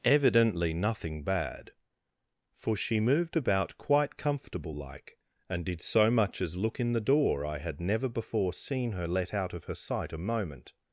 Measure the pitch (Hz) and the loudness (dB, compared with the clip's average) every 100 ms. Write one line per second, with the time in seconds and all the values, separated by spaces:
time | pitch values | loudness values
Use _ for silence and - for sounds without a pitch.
0 | 117 143 139 117 113 87 85 82 104 110 | 4 4 6 6 4 2 0 2 0 -2
1 | 82 78 73 95 67 64 - _ _ _ | -4 -4 -2 -2 -2 -6 -16 _ _ _
2 | _ _ _ _ _ _ - 107 - 110 | _ _ _ _ _ _ -2 -2 0 2
3 | 113 151 170 165 120 95 92 - - 143 | 4 2 2 0 2 2 0 -6 2 2
4 | 147 - 147 143 - 90 78 73 69 69 | 2 -2 -2 -2 -6 -6 -6 -6 -8 -12
5 | - _ _ _ _ 90 87 85 - 113 | -16 _ _ _ _ -4 -2 -4 2 4
6 | 110 120 101 - 87 90 110 - 120 117 | 6 4 2 0 -4 0 -2 0 0 0
7 | 107 147 113 71 73 76 80 73 87 110 | 2 2 2 0 -2 -4 -4 -4 -2 0
8 | 127 120 - 110 95 - - 131 120 95 | -2 -4 -4 -2 0 -2 -6 -2 -2 -2
9 | 85 92 90 104 92 87 - 82 - 120 | -2 -2 -2 -2 -4 -6 -8 -8 -4 -4
10 | 80 80 95 117 90 65 - _ _ | -4 -4 -4 -2 -4 -8 -16 _ _